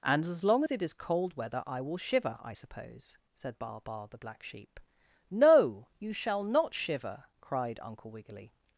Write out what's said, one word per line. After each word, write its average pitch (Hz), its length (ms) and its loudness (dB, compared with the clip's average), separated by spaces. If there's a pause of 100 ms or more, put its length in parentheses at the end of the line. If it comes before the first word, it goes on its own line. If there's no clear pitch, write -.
And 147 220 4
as 175 180 -4
long 233 200 6
as 311 100 0
it 233 100 -2
is 170 120 -2
cold 180 420 -2
weather 123 320 -6
I 127 140 -4
will 151 160 -4
shiver, 180 440 0
I 117 120 -10
suppose," - 680 -12 (180)
said - 260 -10
Baa 110 220 -8
baa, 107 280 -10
the 117 100 -16
black 110 240 -14
sheep. - 380 -16 (500)
"No, 202 580 8 (120)
you 214 120 -6
shall 202 300 -2
not 262 320 2
shiver!" 123 500 -4 (160)
cried 123 420 -4
Uncle 110 280 -12
Wiggily. 104 420 -14 (260)